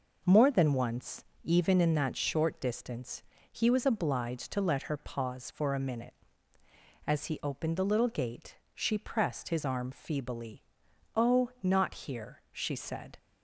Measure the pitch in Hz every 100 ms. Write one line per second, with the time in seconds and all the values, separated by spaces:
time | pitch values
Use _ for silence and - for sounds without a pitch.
0 | _ _ - 202 269 226 156 135 123 117
1 | - - - _ - 175 170 185 170 156
2 | 135 - - 156 156 - 127 - - 120
3 | 127 - - _ _ - 233 254 269 220
4 | 156 127 120 123 - 208 190 135 - 147
5 | - - 131 127 - - 143 139 135 120
6 | 104 _ _ _ _ _ _ - - _
7 | - 151 - 156 143 135 160 165 196 214
8 | 240 233 120 117 - - _ - - 214
9 | - - 151 - - 165 143 127 123 -
10 | - 143 123 117 117 101 _ _ _ _
11 | _ 220 240 247 247 - 185 190 190 -
12 | - 120 113 143 _ - - 135 - 113
13 | - - _ _